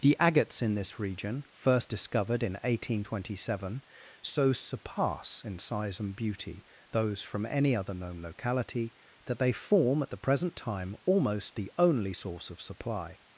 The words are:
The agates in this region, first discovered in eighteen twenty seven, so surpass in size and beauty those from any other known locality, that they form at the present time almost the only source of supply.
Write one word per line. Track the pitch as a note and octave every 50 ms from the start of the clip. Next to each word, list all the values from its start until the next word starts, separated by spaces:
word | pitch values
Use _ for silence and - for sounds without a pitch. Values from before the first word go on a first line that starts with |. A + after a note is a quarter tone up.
The | - C#3+ - -
agates | E3 E3+ D#3+ D3+ A2+ - - - B2
in | A2 G#2
this | G#2 G2 - -
region, | - G#2+ G2 F#2+ F#2 - G#2 A#2 C#3 C#3+ -
first | - - - C3 B2+ B2 - -
discovered | A#2 G2+ - - - A2+ G2 G2+ A#2+ A#2
in | A#2 G2 F#2 G2 -
eighteen | B2 A#2+ A2 - - A#2 G#2+
twenty | G2+ - A2+ G2+ F#2 - G2+ F#2
seven, | - - G#2+ F#2+ G2 F#2 G#2+ C3+ - - - - - - - -
so | - - - D3+ C#3 C3+
surpass | C3 - - - - - - - - G#3 F3+ G#2+ D2 - - - - -
in | - G#2+ F#2+
size | E2+ - - A#2+ G#2 G#2+ G#2 F#2+ -
and | G#2+ G2 G2
beauty | G#2 A#2 G#2+ G2+ - - - - - - - - - - -
those | - A2+ A2 G#2+ G#2 -
from | - - - G#2 G#2
any | A2+ - C#3+ C#3 C#3+ B2
other | G#2 F#2+ - F#2+
known | F2+ F2+ F2 F2 E2+
locality, | E2+ E2 D#2+ - - B2 B2+ C3 A#2+ - - A#2+ A#2 A#2 - - - - - _ -
that | - - -
they | C3 B2+
form | A#2 - - - G#3 F#3+ C3+ A#2+ C#3 D3+
at | C#3 -
the | - G2
present | - - C#3 B2+ E3+ F3 -
time | - - A#2+ G#2 F#2+ F#2 F#2 G#2 - _
almost | - F#3+ G3 D3 G#2+ G#2 G#2 - - -
the | - G2 - - -
only | F3 F3+ D3+ A#2+ G2+ F#2+
source | F#2 - - G2 E2+ F2 - -
of | F2+ -
supply. | - - F2 - - A#2 A2 G2 E2 E2+ F2 - - - -